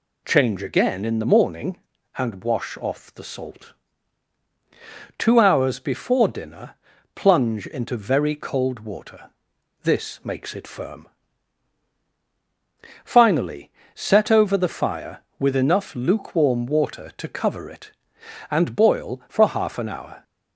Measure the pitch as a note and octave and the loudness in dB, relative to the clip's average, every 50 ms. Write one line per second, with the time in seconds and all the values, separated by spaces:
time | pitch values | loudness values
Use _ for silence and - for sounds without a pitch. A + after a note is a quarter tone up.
0 | _ _ _ _ _ - - D3+ C3 A#2 G2+ F2+ F#2+ F#2 - F3 A#3 A3 G2+ F#2+ | _ _ _ _ _ 2 4 4 4 4 0 -2 -6 -2 0 0 2 2 0 -2
1 | G#2 A2+ A2+ - G#2+ C3 F#3 A#3 E3+ G2+ D#2+ D#2+ G#2+ F3 F3+ _ _ _ _ _ | -2 -2 0 0 2 4 4 4 4 2 -2 -6 -8 -8 -8 _ _ _ _ _
2 | _ _ _ - C3 A#2+ F#2+ F#2+ G2 A#2 A2+ - - - - - A#2+ G#2 - - | _ _ _ -4 -4 -4 -4 -6 -4 -2 -2 -2 -4 -8 -10 -6 -6 -6 -6 -6
3 | - - _ - G2 - - - F2 D#2 - - - - _ _ _ _ _ _ | -14 -20 _ -16 -14 -14 -12 -12 -12 -12 -14 -18 -20 -20 _ _ _ _ _ _
4 | _ _ _ _ _ _ _ _ _ _ _ _ _ _ _ - - - - - | _ _ _ _ _ _ _ _ _ _ _ _ _ _ _ -20 -20 -20 -20 -20
5 | - - _ - - A3 A#3+ A#3+ G#3+ G3 E3+ C3+ C3 C3 B2+ - _ C#3+ B2+ - | -20 -20 _ 0 2 4 6 6 6 6 6 4 2 0 -2 -4 _ -4 -4 -4
6 | - - B3 C4+ A3+ D3+ G#2 G2 D#2+ D2+ D#2+ F2 A#2 C#3+ - _ _ _ _ _ | 0 0 2 2 2 2 0 -6 -10 -10 -14 -16 -16 -16 -18 _ _ _ _ _
7 | _ _ _ - - G3 F#3 D3+ B2 A2+ A2 G#2+ - - - C3+ A#2 - B2+ A2 | _ _ _ 4 6 6 6 6 4 0 -2 -4 -6 -8 -8 -8 -4 -4 -6 -6
8 | G2+ G#2+ C3 C#3+ D3+ D3+ D3+ D3 - - - C3+ C3 C3 B2+ G#2 G#2 G#2+ F#2+ C#2 | -2 0 0 2 2 0 -4 -4 -8 -4 -2 -2 -2 -2 -4 -6 -8 -10 -10 -10
9 | - - - - - - _ _ _ _ _ _ _ _ _ _ _ E3 D3 - | -10 -14 -18 -18 -20 -20 _ _ _ _ _ _ _ _ _ _ _ 0 0 0
10 | - - - - _ G#2+ F#2 - - - - G2 - - - - F2 C#2+ D2 D2+ | -2 -10 -14 -10 _ -8 -8 -8 -10 -12 -12 -12 -14 -12 -12 -10 -10 -10 -12 -16
11 | - _ _ _ _ _ _ _ _ _ _ _ _ _ _ _ _ _ _ _ | -20 _ _ _ _ _ _ _ _ _ _ _ _ _ _ _ _ _ _ _
12 | _ _ _ _ _ _ _ _ _ _ _ _ _ _ _ _ - - - - | _ _ _ _ _ _ _ _ _ _ _ _ _ _ _ _ -20 -20 -20 -20
13 | _ - - A#3+ A#3 A3 F3+ C3 F#2+ E2 D2 C#2+ - _ _ _ _ _ _ - | _ 4 6 6 6 6 4 2 0 -4 -6 -10 -14 _ _ _ _ _ _ -12
14 | - - G3 G#3+ G#3 - A3 A3 G#3+ F#3 G3 F#3 F3+ E3 - - D3 A2 F2 D#2+ | 0 4 4 4 4 4 4 4 4 4 2 0 0 -2 -2 -4 -4 -4 -4 -6
15 | D2+ D#2 F#2+ - _ _ _ _ C3+ C#3 C3 C3+ C3 C#3+ E3+ G#3 - - - A#2+ | -10 -12 -14 -16 _ _ _ _ 0 2 2 2 2 4 2 2 0 -4 -10 -4
16 | B2 D3 G#3+ G#3+ - - - F3 D3+ C3+ B2 A#2+ A#2+ B2 D3 D#3 C#3+ - - - | 0 0 0 0 -2 -4 0 2 2 2 2 0 -2 -2 0 0 0 -2 -6 -14
17 | D#2+ D#2+ _ - - D#3 - - - G#3 A#2+ F2+ E2 D2+ - - - - _ _ | -14 -14 _ -12 -12 -10 -8 -2 -2 -2 -2 -4 -12 -12 -14 -16 -18 -20 _ _
18 | _ _ _ _ - - - - - - D3 D#3 F3 B2+ A#2 - A3 G#3+ B2+ E2 | _ _ _ _ -20 -20 -18 -18 -10 -4 0 0 0 0 2 4 4 4 4 2
19 | - F2 B2 C3 - _ - - A3 - - A2+ F#2 - - - A2+ A2 F2 B1+ | -4 -8 -10 -10 -12 _ 2 2 2 4 4 -2 -4 -2 -4 -6 -6 -6 -6 -10
20 | B1+ D2+ - - _ _ _ _ _ _ _ | -10 -14 -16 -20 _ _ _ _ _ _ _